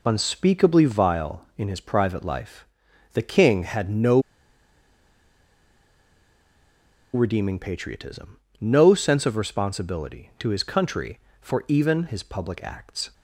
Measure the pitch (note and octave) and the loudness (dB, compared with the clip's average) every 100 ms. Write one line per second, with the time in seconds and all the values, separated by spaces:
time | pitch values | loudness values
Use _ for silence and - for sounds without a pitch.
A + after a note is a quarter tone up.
0 | A#2 G#2+ - - F#3 F#3 F#3 E3 D3 G#2+ | 0 0 -2 0 0 4 4 6 4 4
1 | F2+ E2 D2+ F2 _ - G2+ F#2+ - G#2+ | 2 2 -4 -10 _ -8 -6 -6 -2 0
2 | F#2+ F2+ F2 C2+ - - _ _ _ _ | 0 -4 -6 -8 -10 -20 _ _ _ _
3 | _ - - - D#3+ G2 F2 A2 F#2+ G#2+ | _ -8 0 4 4 4 -2 -6 -4 0
4 | A#2+ B2+ - _ _ _ _ _ _ _ | 4 4 2 _ _ _ _ _ _ _
5 | _ _ _ _ _ _ _ _ _ _ | _ _ _ _ _ _ _ _ _ _
6 | _ _ _ _ _ _ _ _ _ _ | _ _ _ _ _ _ _ _ _ _
7 | _ B2 A#2 A2 G2 F#2+ - F2+ - G#1+ | _ -2 0 0 -2 -4 -8 -8 -10 -12
8 | - - - - _ _ G#2+ C#3 E3+ G3+ | -14 -16 -20 -20 _ _ 2 6 6 6
9 | - C#3+ C#3 A2 G2+ - G2 G2 F2+ F2 | 2 0 0 -4 -6 -4 -4 -6 -6 -6
10 | C#2+ - - _ A#2+ G2 - F#3+ F#3 - | -8 -14 -20 _ -4 -4 -2 -2 -2 -6
11 | A#1 - _ _ - B2+ - D3 D3+ D#3+ | -10 -14 _ _ -6 -6 0 0 2 0
12 | E3+ G#2 - G2+ F2+ F2 - - - - | -2 -10 -8 -8 -8 -10 -12 -14 -16 -12
13 | - _ | -12 _